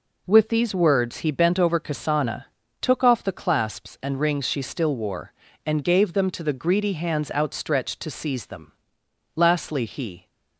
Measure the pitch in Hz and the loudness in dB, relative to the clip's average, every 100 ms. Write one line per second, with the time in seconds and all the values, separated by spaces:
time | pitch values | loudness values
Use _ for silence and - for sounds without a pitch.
0 | _ _ - 214 208 226 233 185 170 135 | _ _ 4 4 6 0 0 2 4 4
1 | 120 - 160 139 170 175 175 165 - 143 | 2 -2 -4 2 2 4 2 0 -2 -6
2 | - 151 123 110 - _ _ _ - 254 | -2 0 0 -4 -12 _ _ _ -2 2
3 | 247 240 - - - 143 110 - - - | 4 4 0 -2 0 2 0 -6 -18 -8
4 | 139 135 151 143 131 143 131 - 160 127 | -6 -2 0 0 -4 -6 -6 -2 -2 0
5 | 107 90 - _ - _ - 151 143 180 | -4 -6 -10 _ -20 _ -2 -2 2 2
6 | 202 180 190 - 151 135 165 202 202 160 | 2 0 -2 -2 -4 -2 0 0 0 -2
7 | 170 156 147 147 151 - - 143 - - | -2 -2 -2 -2 -2 -4 -2 -2 -2 -8
8 | 156 - 156 127 - 90 71 _ _ _ | -10 -6 -4 -4 -6 -16 -16 _ _ _
9 | _ _ _ - 170 175 - 147 113 - | _ _ _ 0 2 2 -2 -4 -4 -6
10 | 117 90 _ _ _ | -8 -10 _ _ _